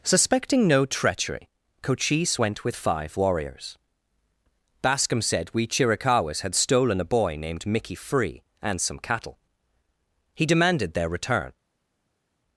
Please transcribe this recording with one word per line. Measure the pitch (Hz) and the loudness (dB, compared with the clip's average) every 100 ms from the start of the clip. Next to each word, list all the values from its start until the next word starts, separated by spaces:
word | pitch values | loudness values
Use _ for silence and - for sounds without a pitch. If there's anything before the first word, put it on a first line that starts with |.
Suspecting | - 185 - 262 - 269 196 | 2 2 4 2 2 4 6
no | 135 135 | 4 2
treachery, | - 104 - - 67 - _ _ _ | 0 0 0 -6 -6 -12 _ _ _
Cochise | - 127 - 151 175 - | -4 -2 0 0 0 0
went | 107 104 | -2 -2
with | 120 - | -6 -4
five | 107 80 78 - | -2 -2 -4 0
warriors. | 95 87 71 65 - - _ _ _ _ _ _ _ _ _ _ | 0 0 -4 -10 -16 -18 _ _ _ _ _ _ _ _ _ _
Bascom | 131 135 - 120 | -2 0 0 0
said | - 92 87 | 0 -2 -2
we | 113 113 | -4 -2
Chiricahuas | - 123 104 131 120 80 78 | 2 2 2 2 2 2 -4
had | 95 | -4
stolen | - - 127 131 95 | -2 2 2 4 0
a | |
boy | 85 120 95 | 0 0 0
named | 76 80 82 104 | -2 -6 -6 -2
Mickey | 110 - | -2 -2
Free | 90 - 139 98 62 _ _ | -12 -2 -2 -2 -6 _ _
and | 107 90 | -4 -2
some | - 71 | -4 -6
cattle. | - 113 - - _ _ _ _ _ _ _ _ _ | -6 -6 -6 -18 _ _ _ _ _ _ _ _ _
He | - 156 | -4 2
demanded | 165 175 170 92 | 4 4 2 0
their | 87 82 | -2 -2
return." | 87 - 117 65 _ _ _ _ _ _ _ _ _ _ | -4 -2 -2 -2 _ _ _ _ _ _ _ _ _ _